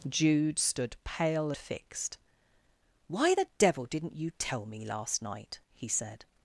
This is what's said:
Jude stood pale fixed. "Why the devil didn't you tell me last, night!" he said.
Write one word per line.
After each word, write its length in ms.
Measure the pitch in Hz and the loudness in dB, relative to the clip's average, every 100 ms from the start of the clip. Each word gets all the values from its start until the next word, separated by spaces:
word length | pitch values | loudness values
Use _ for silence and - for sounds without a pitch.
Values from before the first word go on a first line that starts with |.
| 143 | -4
Jude 480 | - 156 151 156 151 | 2 4 6 4 2
stood 380 | - - 123 - | 0 0 -4 -6
pale 480 | - - 160 160 151 | -10 -2 0 2 -2
fixed. 640 | 143 - - _ - - - _ _ _ _ _ _ _ _ - | -4 -6 -10 _ -8 -8 -10 _ _ _ _ _ _ _ _ -8
"Why 260 | 185 320 | 2 4
the 160 | 370 381 _ | 4 0 _
devil 280 | 196 147 123 | 4 4 -4
didn't 280 | 156 165 | -4 -4
you 160 | 151 160 _ | -4 -6 _
tell 260 | - 120 | -4 -4
me 200 | 107 110 | -6 -8
last, 360 | 107 107 110 - | -6 -6 -4 -4
night!" 380 | 107 104 110 - _ | -4 -8 -10 -16 _
he 140 | _ 117 | _ -4
said. 360 | - 107 110 - _ | -4 -4 -12 -20 _